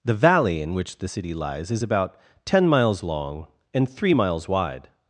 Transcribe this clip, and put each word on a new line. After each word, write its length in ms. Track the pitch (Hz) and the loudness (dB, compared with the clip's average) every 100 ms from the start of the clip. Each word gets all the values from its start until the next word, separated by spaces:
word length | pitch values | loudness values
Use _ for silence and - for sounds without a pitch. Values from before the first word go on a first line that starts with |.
The 100 | 123 | 0
valley 460 | 107 151 180 113 80 | 4 4 4 2 -2
in 120 | 76 | -4
which 240 | 92 90 - | -4 -6 -8
the 100 | 92 | -8
city 280 | - 85 | -6 -8
lies 360 | 82 73 71 85 | -6 -6 -8 -6
is 140 | 113 | -4
about 360 | 110 104 92 _ _ _ | 0 0 0 _ _ _
ten 220 | - 190 180 | 0 2 4
miles 360 | 143 117 95 | 4 2 0
long 440 | 85 78 71 76 78 _ _ | -4 -4 -6 -10 -14 _ _
and 160 | 131 131 | -2 -2
three 240 | - 196 | -2 2
miles 360 | 143 95 82 78 | 2 2 -2 -2
wide. 420 | 95 82 65 - _ | -2 -2 -8 -16 _